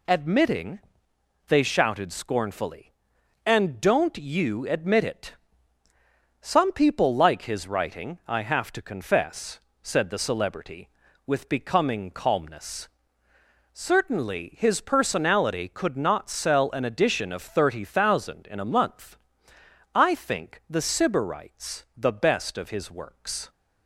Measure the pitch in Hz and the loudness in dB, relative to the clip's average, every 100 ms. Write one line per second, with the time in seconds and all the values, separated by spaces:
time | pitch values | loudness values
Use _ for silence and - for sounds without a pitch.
0 | - 180 147 220 320 110 85 214 _ _ | 0 0 2 2 2 0 -6 -12 _ _
1 | _ _ _ _ _ 147 127 - 120 101 | _ _ _ _ _ 2 4 2 2 0
2 | 92 - - 127 107 - 95 - _ _ | -8 -10 -2 -2 -2 -4 -8 -8 _ _
3 | _ _ _ _ 220 220 190 117 180 254 | _ _ _ _ 2 4 2 2 2 4
4 | 339 - 143 165 139 104 131 160 170 220 | 2 -2 -6 -2 -2 -2 -4 -4 2 2
5 | 139 - - - _ _ _ _ _ _ | 0 -8 -18 -20 _ _ _ _ _ _
6 | _ _ _ _ - 294 370 - 302 - | _ _ _ _ 2 4 4 4 2 4
7 | 151 123 170 127 - 104 92 98 80 87 | 2 4 4 2 -4 -6 -2 -2 -2 -6
8 | 104 175 - 113 107 147 110 - - 98 | -12 -12 -6 -4 -2 -4 -4 -12 -10 -12
9 | - 165 78 - - - _ _ - 143 | 0 0 0 -10 -14 -16 _ _ -2 -2
10 | 92 98 - 110 98 85 - 82 95 _ | -2 -4 -4 -2 -2 -4 -16 -18 -18 _
11 | _ _ - 139 - 139 - 180 147 110 | _ _ -4 -4 -2 -4 2 2 2 -2
12 | 92 - 131 101 78 76 - - - _ | -6 -4 -2 -2 -4 -14 -12 -12 -14 _
13 | _ _ _ _ _ _ _ - - 359 | _ _ _ _ _ _ _ -16 2 2
14 | 370 214 110 90 85 - 226 190 - 269 | 4 -2 -2 -6 -8 0 0 0 2 2
15 | - 185 160 202 127 92 90 - 180 131 | 2 0 2 4 2 -2 -8 -4 -6 -2
16 | 156 208 - - 165 143 135 131 123 113 | 0 0 -2 -4 2 2 2 -2 -6 2
17 | 226 - 92 90 - - 143 117 98 - | 2 2 -4 -6 -2 2 2 0 -4 0
18 | 208 165 - 78 - 101 101 214 - _ | 2 2 -2 -14 -10 -6 0 0 0 _
19 | - - _ _ _ - _ _ _ 220 | -20 -20 _ _ _ -20 _ _ _ 2
20 | 339 349 - 92 80 - _ 160 - - | 2 2 -4 -6 -6 -20 _ -4 -2 0
21 | 330 185 98 76 - _ - - _ - | 2 2 -2 -8 -12 _ -14 -14 _ 0
22 | 123 107 165 95 - - 90 107 87 85 | 0 4 2 2 -2 -8 -6 -6 -8 -12
23 | 73 _ - - - _ _ _ | -14 _ -10 -10 -10 _ _ _